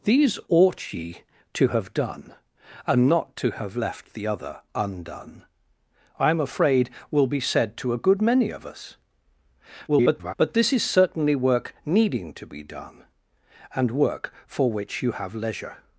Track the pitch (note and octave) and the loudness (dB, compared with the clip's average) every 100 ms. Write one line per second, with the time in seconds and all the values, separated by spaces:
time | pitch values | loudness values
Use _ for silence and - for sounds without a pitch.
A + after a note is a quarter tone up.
0 | - C4 C#4+ - - E3 F#3 - - F2 | 2 4 2 0 2 4 4 2 -10 -8
1 | E2+ - _ _ _ - C3 A#2 G2 - | -8 -12 _ _ _ 0 2 2 -2 -6
2 | A#2 D2 - - _ _ - - - B2+ | -4 -8 -16 -20 _ _ -20 -10 0 4
3 | B2+ E3 - - A#2+ - G2+ A2 G#2 - | 4 2 -2 -4 -4 -4 -8 -4 -4 -6
4 | - - G#2 G2+ D2 C#2+ _ - G#2 F#2 | -14 -8 -6 -4 -8 -12 _ -6 -4 -6
5 | E2+ D2 - F#2+ _ _ _ _ _ _ | -10 -12 -14 -20 _ _ _ _ _ _
6 | _ - C#3 E3 C#3 - D#3 C3 B2 - | _ 0 2 2 -2 2 4 4 2 -6
7 | - D3 C3+ C#3+ - D3 A2 - B2+ A#2+ | -2 0 2 0 0 0 0 -4 -4 0
8 | F#3 F#3+ G#3+ B3+ D3+ D2 D2 - - - | 2 4 4 2 0 -4 -14 -16 -20 -20
9 | _ _ _ _ _ _ - - - D3 | _ _ _ _ _ _ -20 -18 0 4
10 | B2 D3+ - - D#3+ A3+ A3+ C4 - - | 4 0 -8 -2 0 2 0 0 2 4
11 | F#3 - D3 C#3+ B2+ B2 - _ - G3 | 4 2 0 2 2 2 -2 _ 0 2
12 | A3 B2+ E2 - D#2+ D2 C#2+ C#2+ C#2 - | 2 0 -6 -14 -14 -14 -12 -14 -14 -18
13 | - _ _ _ _ - - C3 B2 B2+ | -20 _ _ _ _ -20 -10 -2 -2 2
14 | C3+ C#2 - - _ - C3 G#2+ G2+ - | 0 0 -12 -16 _ -2 0 0 -6 -4
15 | B2 - F#2+ G#2+ A2 G#2 - - _ | -4 -4 -8 -6 -6 -6 -10 -14 _